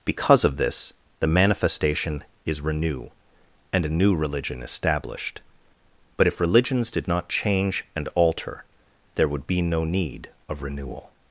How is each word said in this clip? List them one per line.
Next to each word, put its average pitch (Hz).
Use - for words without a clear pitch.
Because -
of 71
this -
the -
manifestation 90
is 76
renew, 78
and 90
a 78
new 90
religion 71
established. -
But 95
if 85
religions 117
did -
not 87
change 98
and 73
alter, -
there -
would 71
be 90
no 82
need 82
of 73
renewal. 69